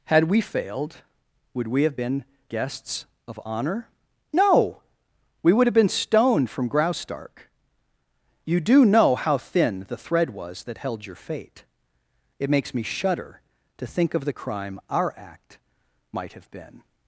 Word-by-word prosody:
Had 160 0 +5
we 200 +7 +3
failed 150 -6 -5 0.6
would 120 -2 -4
we 135 +5 +2
have 155 -2 0
been 125 +2 -3 0.2
guests - - -5 0.2
of - - -12
honor? 145 - -4 0.4
No! 385 +3 +4 0.6
We 170 - +7
would 245 +3 +5
have 240 - +2
been 220 -4 +7
stoned 220 - +3
from 125 -2 -3
Graustark. 155 +5 -3 1.0
You 175 +2 +1
do 255 - +7
know 215 - +6
how 145 0 0
thin 110 - -1
the - - -6
thread 170 -4 0
was 90 -3 -11
that 120 -2 -10
held 115 -6 -6
your 95 - -13
fate. - - -11 0.7
It 140 +1 -3
makes 140 -2 +1
me 120 -3 -2
shudder 105 - -3 0.4
to - - -8
think 170 -3 -1
of 140 - -1
the 145 - -2
crime 100 -4 -7
our - - -1
act - - -20 0.5
might - - -7
have - - -20
been. - - -17
145 Hz, 155 wpm, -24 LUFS, 120-185 Hz, 1.0 s, We